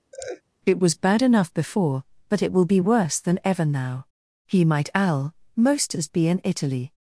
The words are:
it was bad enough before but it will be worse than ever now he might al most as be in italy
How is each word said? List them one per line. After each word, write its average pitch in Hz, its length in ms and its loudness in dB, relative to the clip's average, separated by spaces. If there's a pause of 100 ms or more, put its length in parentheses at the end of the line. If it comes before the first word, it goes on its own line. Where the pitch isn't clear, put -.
(640)
it 180 140 2
was 175 160 2
bad 208 260 0
enough 233 320 2
before 151 500 -2 (260)
but 196 120 -2
it 185 120 -4
will 180 100 4
be 190 160 2
worse 190 420 0
than 180 220 -2
ever 180 220 0
now 131 400 -4 (420)
he 180 160 2
might 151 320 2
al 160 380 0 (220)
most 277 400 0
as 165 140 -6
be 165 180 0
in 180 160 0
italy 135 480 -4 (160)